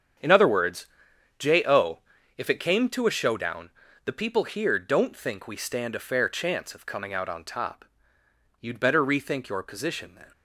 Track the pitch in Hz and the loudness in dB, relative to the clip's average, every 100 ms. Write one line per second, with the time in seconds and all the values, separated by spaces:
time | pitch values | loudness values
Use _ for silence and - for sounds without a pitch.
0 | _ _ 139 190 156 101 87 85 - _ | _ _ 6 8 8 6 2 -4 -18 _
1 | _ _ _ _ 139 170 - 139 85 82 | _ _ _ _ 2 2 6 4 4 -2
2 | _ _ _ - 127 135 165 196 247 - | _ _ _ -8 -2 0 2 2 2 0
3 | 226 - 127 110 85 82 85 _ - - | -2 0 0 0 -4 -6 -14 _ -20 -10
4 | - - 220 226 - 208 214 101 90 143 | -10 -6 -2 -2 -2 -4 0 -2 0 0
5 | 247 - 131 98 - 101 - 123 120 110 | 0 -4 -10 -8 -12 -10 -6 -6 -6 -8
6 | - 127 117 - 170 139 - - - 104 | -4 0 0 -2 -4 -4 -8 -16 -10 -8
7 | 101 95 92 82 82 123 110 - - _ | -6 -6 -6 -8 -10 -6 -6 -8 -20 _
8 | _ _ _ _ _ _ 117 113 127 156 | _ _ _ _ _ _ -12 0 2 4
9 | 135 139 - 139 - 95 - 101 147 - | 2 0 -2 -6 -4 -8 -6 -6 -6 -6
10 | 82 87 - _ | -12 -20 -20 _